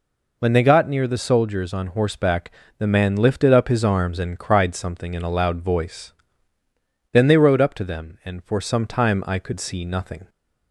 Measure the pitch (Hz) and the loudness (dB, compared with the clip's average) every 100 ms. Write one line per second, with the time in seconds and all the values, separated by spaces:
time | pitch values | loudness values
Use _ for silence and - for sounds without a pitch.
0 | _ _ _ _ 117 120 123 156 139 139 | _ _ _ _ 2 4 6 4 2 -4
1 | 127 120 - 123 113 98 90 98 92 87 | -4 -4 0 0 0 -4 -6 -6 -6 -4
2 | 104 - 95 87 - _ _ _ 104 101 | -4 -2 -2 -2 -6 _ _ _ 0 2
3 | 101 101 120 - 139 127 - 120 107 92 | 2 2 2 2 4 4 4 0 0 0
4 | 90 87 87 87 - 107 92 87 92 87 | -2 -4 -8 -8 0 2 2 -4 -10 -8
5 | 87 87 85 87 90 87 87 90 80 - | -8 -6 -4 -2 -2 -2 -2 -2 -4 -12
6 | - _ _ _ _ _ _ _ _ _ | -20 _ _ _ _ _ _ _ _ _
7 | _ 120 135 160 147 135 139 - 92 80 | _ 2 6 6 6 4 0 -2 -8 -8
8 | 80 90 92 90 _ 104 - 117 110 - | -12 -16 -12 -14 _ -6 -2 -4 -2 0
9 | 117 98 - 95 - 87 - 92 87 92 | 0 0 -2 -8 -6 -10 -8 -8 -6 -6
10 | 92 85 95 _ _ _ _ | -8 -14 -16 _ _ _ _